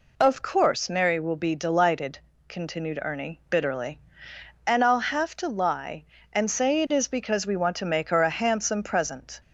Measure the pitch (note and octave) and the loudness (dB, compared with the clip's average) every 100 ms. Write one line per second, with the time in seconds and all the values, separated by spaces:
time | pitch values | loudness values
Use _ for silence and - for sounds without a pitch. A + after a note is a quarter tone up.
0 | _ _ C4+ C4 - F#4+ D#4 - - F3+ | _ _ 4 4 -2 4 4 2 -2 0
1 | F3+ E3 D#3+ D#3+ E3 D3+ E3+ E3 F3 D#3+ | 2 2 -2 -2 -2 0 0 4 4 2
2 | C#3 - _ _ _ F#3 E3 E3+ D#3+ D3+ | -4 -10 _ _ _ -10 -8 -6 -6 -6
3 | D3+ C#3+ D3 E3 _ E3+ D3 C3 B2 D3+ | -6 -6 -10 -12 _ 0 0 -4 -6 -10
4 | - - - - - _ - A#3+ B3 B3 | -20 -20 -20 -18 -20 _ 0 4 4 2
5 | A#3 D4 E4 - F4+ G3 F3+ C#3+ C#3 D#3 | 0 -2 -4 -4 -6 0 0 0 -6 -12
6 | - - _ G#3 G#3+ - B3+ D#4 D#4 C#4+ | -14 -20 _ -2 -2 0 2 2 2 0
7 | B3+ B3+ A3 G#3+ G3 F#3+ F3 F3+ F#3 D#3+ | 0 -4 -2 -2 0 0 0 0 -2 -2
8 | D#3 E3+ E3 - A#3 A3 - G#3 G#3 F#3 | 2 2 2 2 0 0 -2 -4 0 -2
9 | D#3 C3 - - _ | -2 -8 -14 -20 _